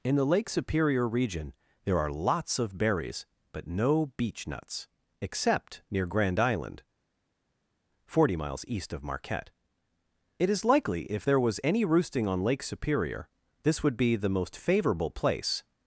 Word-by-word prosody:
In 130 +3 +2
the 140 -1 +4
Lake 180 +10 +2
Superior 155 -7 +2
region 105 - -2 0.3
there - - +2
are 75 -1 -1
lots 90 - 0
of 115 -6 -2
berries 100 -3 -1 0.2
but - - -10
no 135 - +2
beech 120 -4 -4
nuts, - - -7 0.3
except - - -1
near 95 -2 0
Grand 95 0 +1
Island, 110 - 0 1.2
forty 155 - +4
miles 75 -4 -6
east - - -5
of - - -7
Marquette. - - -6 0.9
It 180 +3 +3
is 210 -2 +1
likely 250 - +4
if 105 +4 -5
there 140 -1 +5
was 115 -4 +1
any 220 +10 +3
roosting 160 - +2
on 95 0 0
Lake 130 +4 +1
Superior, 150 -1 -3 0.3
this 155 0 +2
would 145 -6 +2
be 120 -1 +3
the 100 -1 -1
most 95 -2 -2
favorable 170 - +1
place... - - 0
120 Hz, 155 wpm, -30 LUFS, 95-155 Hz, 1.2 s, there